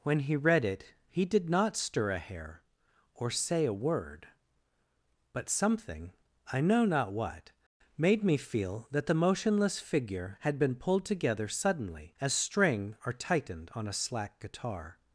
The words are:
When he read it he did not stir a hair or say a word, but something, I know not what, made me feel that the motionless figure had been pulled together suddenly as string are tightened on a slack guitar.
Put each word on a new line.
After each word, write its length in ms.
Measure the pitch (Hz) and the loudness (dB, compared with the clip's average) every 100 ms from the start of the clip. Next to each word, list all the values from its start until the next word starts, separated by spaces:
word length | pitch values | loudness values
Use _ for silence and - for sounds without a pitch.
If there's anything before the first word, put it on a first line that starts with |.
When 180 | 147 151 | 2 0
he 140 | 139 | 2
read 300 | 147 156 165 | 2 4 4
it 280 | 110 95 - _ _ | 2 -4 -10 _ _
he 180 | 170 | -2
did 240 | 185 208 170 | 2 2 2
not 260 | 175 214 | 2 2
stir 360 | - - - 104 | -2 -4 0 0
a 80 | 92 | -2
hair 440 | - 90 78 80 _ _ _ _ _ | -4 -10 -10 -16 _ _ _ _ _
or 160 | - 120 | -6 -4
say 360 | - - 165 | -2 0 2
a 80 | 143 | 2
word, 540 | 101 139 156 76 76 - _ _ _ _ _ _ _ _ _ _ | 0 -2 -2 -4 -16 -20 _ _ _ _ _ _ _ _ _ _
but 160 | 127 - | -8 -4
something, 640 | - 208 220 - 78 87 _ _ _ - | 0 2 0 -4 -10 -10 _ _ _ -4
I 80 | 131 | 2
know 240 | 160 233 | 4 6
not 260 | 226 151 104 | 4 2 0
what, 400 | 101 107 - - _ _ _ _ - | -2 -4 -6 -18 _ _ _ _ 0
made 260 | 165 220 | 4 4
me 120 | 202 | 4
feel 520 | 143 - 113 92 107 - | 2 0 -2 -2 -6 -2
that 160 | 143 | -2
the 80 | 143 | 2
motionless 640 | 160 175 190 220 208 202 - | 4 4 4 2 2 2 -2
figure 580 | - 156 113 92 95 98 | -2 -2 0 -6 -6 -4
had 160 | 151 139 | -4 2
been 160 | 139 | 0
pulled 320 | 127 - 190 | 0 0 0
together 420 | - 190 139 107 107 | 0 0 0 0 -2
suddenly 680 | - 196 170 101 80 78 _ | 0 0 0 -4 -8 -16 _
as 120 | 139 | -2
string 600 | - - 208 190 107 101 - - | -2 -2 2 2 2 -4 -6 -8
are 60 | |
tightened 600 | 123 - 170 - 82 82 | -8 -2 -2 -2 -12 -10
on 140 | 117 104 | -8 -6
a 40 | |
slack 460 | 98 - 120 104 _ | -4 -4 -6 -8 _
guitar. 580 | - - 123 95 80 - _ | -16 -8 -8 -8 -10 -16 _